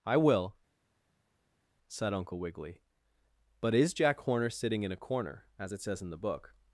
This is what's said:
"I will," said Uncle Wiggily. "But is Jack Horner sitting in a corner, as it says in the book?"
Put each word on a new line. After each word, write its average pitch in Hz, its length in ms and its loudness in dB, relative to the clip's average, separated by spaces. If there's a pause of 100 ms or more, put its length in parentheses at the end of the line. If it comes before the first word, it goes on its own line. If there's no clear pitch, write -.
"I 117 120 4
will," 113 380 4 (1300)
said 104 240 -4
Uncle 92 260 -6
Wiggily. 85 440 -10 (760)
"But 113 140 2
is 147 200 4
Jack 147 260 2
Horner 120 300 0
sitting 110 320 -2
in 95 100 -2
a 90 40 -6
corner, 117 500 -6 (120)
as 95 140 -8
it 98 100 -8
says 98 220 -6
in 87 80 -8
the 80 60 -10
book?" 90 380 -6 (180)